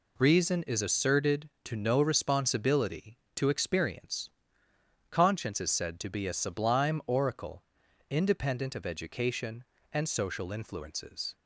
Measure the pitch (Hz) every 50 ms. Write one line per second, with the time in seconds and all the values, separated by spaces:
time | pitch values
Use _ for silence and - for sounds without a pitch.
0 | _ _ _ - 127 143 160 180 175 - 180 175 - - 120 104 104 95 - -
1 | - 135 139 143 139 147 143 147 147 - _ _ _ - 123 107 101 110 120 139
2 | 147 156 151 - - - 139 139 135 - - 117 107 127 147 143 117 95 85 78
3 | - 110 - _ _ _ _ - 139 139 143 - - - - 190 165 107 87 -
4 | - - - - - - _ _ _ _ _ _ _ _ _ _ _ _ _ _
5 | _ _ - - 170 190 196 180 - 110 95 - 92 - - - 95 85 87 92
6 | - 98 95 104 98 92 85 - - 98 87 - 107 113 120 131 143 151 156 156
7 | - - 123 131 139 131 - - - 76 80 87 _ _ _ _ _ _ _ _
8 | _ _ 139 156 190 196 190 - - 139 127 123 135 135 - 104 87 92 80 -
9 | 82 - - - 120 123 117 - - 113 110 120 123 _ _ _ _ _ - 151
10 | 156 156 - - 101 92 - - 95 87 104 113 107 - 101 85 71 - - -
11 | - - - - - - - _ _